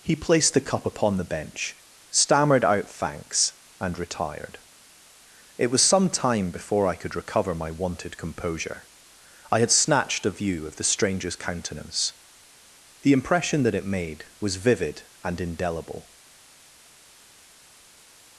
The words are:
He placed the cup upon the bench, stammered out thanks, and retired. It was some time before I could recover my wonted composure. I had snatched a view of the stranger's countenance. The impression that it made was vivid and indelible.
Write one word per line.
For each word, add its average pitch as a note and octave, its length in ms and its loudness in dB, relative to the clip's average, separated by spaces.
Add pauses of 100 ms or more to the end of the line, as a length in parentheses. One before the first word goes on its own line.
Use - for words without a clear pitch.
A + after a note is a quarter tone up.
He D#3+ 120 2
placed D#3+ 400 4
the C3 120 4
cup - 200 -2
upon G2+ 320 0
the F2+ 80 -2
bench, - 520 -8 (320)
stammered C#3+ 540 4
out G2+ 260 2
thanks, - 680 -4 (220)
and F2 180 -4
retired. - 600 -8 (960)
It A#2+ 140 0
was B2+ 120 2
some F#3+ 260 4
time G#2+ 420 0
before G2 360 0
I E2+ 80 0
could - 220 -8
recover F#2+ 360 -2
my D#2+ 160 -4
wonted E2+ 480 -6
composure. - 680 -8 (640)
I A2 80 4
had A2+ 120 4
snatched - 540 2
a G#2 60 2
view F2+ 360 -2
of D#2 100 -12
the G2+ 80 -6
stranger's F#2 500 -2
countenance. D#2+ 760 -6 (920)
The C#3 80 6
impression D3+ 520 2
that G#2+ 120 4
it F#2+ 100 -2
made F2 420 -4 (120)
was G2+ 160 -2
vivid F#2 480 0 (220)
and F2 160 -4
indelible. E2 680 -6 (2250)